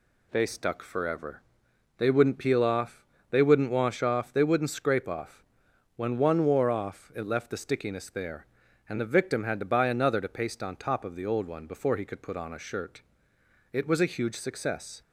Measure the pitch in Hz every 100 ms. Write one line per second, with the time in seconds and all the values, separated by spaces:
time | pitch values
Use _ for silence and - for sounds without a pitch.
0 | _ _ _ 113 113 - 98 82 - 92
1 | 85 82 76 71 _ _ _ _ _ _
2 | 120 135 139 131 131 123 117 117 120 -
3 | _ _ _ 127 143 143 135 127 127 -
4 | 123 120 - 139 151 160 151 - 143 131
5 | - 82 76 - _ _ _ _ _ -
6 | 117 123 147 165 151 139 123 117 98 -
7 | - 110 104 117 - 104 - 139 107 95
8 | - 98 90 76 - _ _ _ - 110
9 | 113 160 185 117 110 107 95 120 127 120
10 | 135 110 92 - 117 - 98 90 - 127
11 | 98 87 98 110 90 80 80 - 139 107
12 | 95 - - 90 82 80 - 104 85 -
13 | _ _ _ _ _ _ _ 127 143 160
14 | 175 - 117 - - - 143 101 - -
15 | _